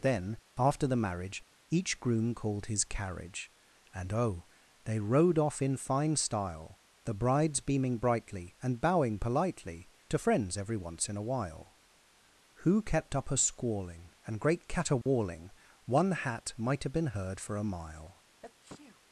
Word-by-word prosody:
Then, 115 -5 0 0.2
after 140 +4 +4
the 130 - +2
marriage, 95 -4 -2 0.3
each 175 +4 +1
groom 115 -2 +1
called 105 -2 -4
his 105 -1 +3
carriage, 95 -3 -8 0.4
And 95 0 -8
oh, 110 -6 -1 0.4
they 110 0 -1
rode 155 +11 +5
off 150 -2 +1
in 135 -1 +1
fine 140 +5 +1
style; 95 - -1 0.3
The 115 - -3
brides 130 +6 +3
beaming 130 -3 0
brightly, 105 -6 -1
and 125 -2 -2
bowing 155 - +3
politely, 105 - -2 0.2
To 155 - +2
friends 110 - +2
every 100 +3 -3
once 85 -4 -2
in 105 - -6
a 105 - -5
while; 115 -9 -5 0.8
Who 190 +7 +5
kept 160 -6 -1
up 135 +2 -3
a 135 - +1
squalling, 90 -10 +1
and 110 0 -7
great 160 +4 +2
caterwauling, 120 - 0 0.3
one 150 +10 +4
hat 115 -9 -3
might 130 +5 -1
have 145 - -5
been 160 -10 -1
heard 95 0 -5
for 105 - -6
a 105 - -3
mile. 80 -5 -8
115 Hz, 150 wpm, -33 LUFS, 100-140 Hz, 0.8 s, rode